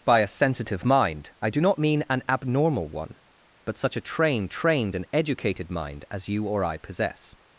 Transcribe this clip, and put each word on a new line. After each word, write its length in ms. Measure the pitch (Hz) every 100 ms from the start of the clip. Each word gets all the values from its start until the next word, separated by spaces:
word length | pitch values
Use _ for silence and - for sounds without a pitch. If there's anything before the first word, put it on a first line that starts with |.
By 180 | - 117
a 60 | 101
sensitive 560 | - 135 127 110 92
mind 480 | 120 135 98 78 - -
I 80 | 110
do 120 | 127
not 160 | 180 196
mean 260 | 151 147 -
an 140 | 131 -
abnormal 640 | 131 131 131 160 123 78
one, 300 | 76 78 - _ _ _ _
but 120 | - -
such 180 | 131
a 60 | 120
trained 500 | - - 160 123 95
trained 480 | - 165 151 104
and 120 | 90 87
educated 580 | 151 151 123 107 92 85
mind 340 | 87 73 73 -
as 180 | 98 -
you 180 | 104 104
or 160 | 104
I 140 | 87 80
possess." 580 | - 98 107 - - - _